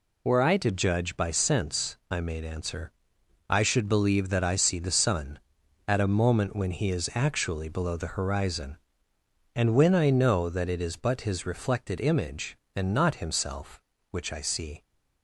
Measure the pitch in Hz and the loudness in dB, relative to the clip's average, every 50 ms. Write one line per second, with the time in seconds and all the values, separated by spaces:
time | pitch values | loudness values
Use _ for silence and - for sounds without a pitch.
0 | _ _ _ _ _ 120 123 123 127 151 190 202 - 117 95 90 - 95 87 87 | _ _ _ _ _ 2 2 4 4 4 2 2 2 0 0 2 2 2 2 2
1 | 90 87 - - 87 82 82 - - - 156 120 82 76 - - - - - _ | -2 -4 -4 -4 -4 -2 0 -2 0 2 2 0 0 -2 -4 -4 -4 -6 -8 _
2 | _ _ 92 87 87 82 80 80 80 80 80 78 - - - 80 82 - _ _ | _ _ -4 -4 -2 -4 -4 -6 -6 -6 -8 -8 -8 -8 -8 -8 -10 -10 _ _
3 | _ _ _ _ _ _ _ _ _ - 98 101 107 - - 127 107 101 107 104 | _ _ _ _ _ _ _ _ _ 0 2 2 2 4 2 2 2 4 2 4
4 | 101 101 101 101 98 92 98 92 90 87 92 98 - - - 87 85 87 - - | 4 4 4 2 2 2 0 0 2 2 2 2 2 0 0 -2 -4 0 0 2
5 | - 123 101 78 73 69 71 - _ _ _ _ _ _ _ _ _ - 101 101 | 2 2 0 -2 -4 -8 -12 -14 _ _ _ _ _ _ _ _ _ 0 2 2
6 | 101 98 101 104 113 123 120 110 101 95 - 104 95 92 87 - 107 98 92 90 | 4 4 4 4 4 6 4 4 2 0 -2 -2 -2 -2 -2 -2 -2 -2 -2 -2
7 | 85 - - 120 131 151 147 - - - 85 76 78 80 78 90 90 87 85 80 | -4 -4 -2 0 -2 0 0 -2 -4 -4 -4 -6 -6 -6 -4 -4 -2 -2 -2 -4
8 | - 87 - - 92 95 101 101 98 92 85 85 71 69 73 - _ _ _ _ | -6 -6 -4 -2 -2 0 0 0 0 -2 -2 -4 -8 -8 -12 -14 _ _ _ _
9 | _ _ _ _ _ _ _ _ _ _ _ 123 117 113 110 127 151 175 185 180 | _ _ _ _ _ _ _ _ _ _ _ 0 0 4 6 6 6 6 4 4
10 | 156 143 131 127 127 127 104 87 87 87 85 90 90 90 90 87 90 82 80 - | 4 4 4 4 4 4 4 2 0 -2 -2 -2 -2 -2 -2 -2 -2 -4 -6 -4
11 | - 117 131 - - 107 92 85 - 90 87 - - - 127 120 _ - 95 - | -4 -4 -4 -2 -4 -4 -4 -4 -4 -6 -8 -6 -2 -2 -2 -2 _ -6 -6 -2
12 | 110 143 170 139 87 67 67 85 - - - _ _ _ _ 98 95 92 101 131 | 0 0 2 2 0 -2 -6 -10 -10 -12 -12 _ _ _ _ -2 0 0 2 2
13 | 165 170 - - - 80 - - - 71 69 69 71 - - - _ _ _ _ | 2 0 0 -2 -6 -4 -4 -4 -4 -4 -8 -10 -12 -14 -18 -20 _ _ _ _
14 | _ _ - 90 - - 85 78 73 - - - 82 76 71 - _ _ _ _ | _ _ -8 -8 -6 -6 -10 -6 -6 -6 -6 -4 -6 -8 -10 -14 _ _ _ _
15 | _ _ _ _ | _ _ _ _